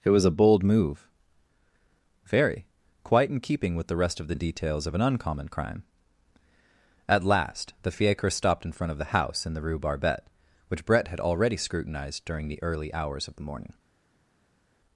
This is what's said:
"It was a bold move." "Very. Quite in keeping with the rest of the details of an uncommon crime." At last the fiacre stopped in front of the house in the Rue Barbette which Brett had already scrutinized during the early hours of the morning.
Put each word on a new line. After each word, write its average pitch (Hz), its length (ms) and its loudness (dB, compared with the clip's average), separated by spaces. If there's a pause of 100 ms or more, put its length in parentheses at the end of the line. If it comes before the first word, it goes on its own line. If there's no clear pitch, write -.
"It - 60 4
was 101 160 8
a 92 60 6
bold 107 320 6
move." 98 440 2 (1160)
"Very. - 400 0 (380)
Quite 123 260 4
in 139 100 -4
keeping - 360 -2
with 82 100 -2
the 85 120 -2
rest 87 220 0
of 78 80 -8
the 82 140 -4
details 78 460 -4
of 76 80 -6
an 95 60 0
uncommon 82 460 -2
crime." - 360 -8 (1200)
At 98 160 4
last 95 600 0
the 90 80 -2
fiacre 101 400 0
stopped - 340 0
in 85 60 -6
front 85 200 -6
of 76 60 -6
the 73 160 -6
house - 320 -2
in 82 80 -6
the 80 80 -6
Rue 80 160 -4
Barbette 73 480 -2 (440)
which - 160 -6
Brett 113 240 2
had 87 100 -8
already 87 380 0
scrutinized 71 680 -6
during 76 220 -6
the 76 160 -8
early 78 320 -4
hours 73 320 -6
of 71 80 -16
the - 80 -14
morning. 71 300 -12 (1200)